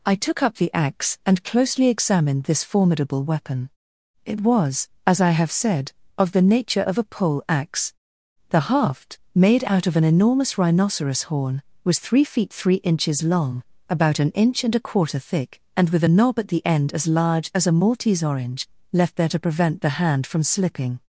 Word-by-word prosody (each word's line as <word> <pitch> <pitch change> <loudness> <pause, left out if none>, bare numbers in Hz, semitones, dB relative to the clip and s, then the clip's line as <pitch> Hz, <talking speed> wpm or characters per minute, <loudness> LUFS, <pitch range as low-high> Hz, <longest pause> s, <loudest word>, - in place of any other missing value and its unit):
I 200 -1 +2
took 305 - -3
up 240 -5 +1
the 175 -4 -2
axe 155 -4 -1
and 190 -1 +3
closely 255 +2 +2
examined 160 - +1
this 155 -2 +1
formidable 160 -9 0
weapon. 135 -4 -5 0.6
It 215 -1 -6
was, 200 - +1 0.2
as 185 0 +3
I 180 - +5
have 165 -2 +1
said, 165 - -1 0.3
of 195 -3 +1
the 190 - +2
nature 210 +1 +3
of 190 +2 -3
a 235 - +1
pole 170 -9 -3
axe. 160 -1 -2 0.6
The - - +3
haft, 260 - -2 0.2
made 220 +8 +5
out 195 -3 0
of 170 -2 0
an 160 - +4
enormous 220 +11 +3
rhinoceros 170 -7 +1
horn, 140 -3 -4 0.2
was 175 -4 +2
three 265 +5 +2
feet 235 -8 -4
three 185 0 +1
inches 160 -3 0
long, 150 -8 -1 0.3
about 160 -3 +1
an 145 0 +2
inch 245 +5 +1
and 235 0 0
a - - +2
quarter 185 - -2
thick, 135 -1 -6
and 180 -2 +3
with 170 -1 +1
a 165 - +4
knob 230 +9 +4
at 210 -2 -5
the 165 -3 -3
end 150 -3 +1
as 160 0 -2
large 165 0 +1
as 190 - +2
a 175 - +2
Maltese 200 +1 +1
orange, 130 -3 -4 0.2
left 180 -3 +1
there 170 -2 0
to 170 - -2
prevent 165 0 -1
the 155 -3 -1
hand 145 -6 0
from 165 -2 -2
slipping. 140 -7 -1
170 Hz, 190 wpm, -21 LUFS, 150-200 Hz, 0.6 s, I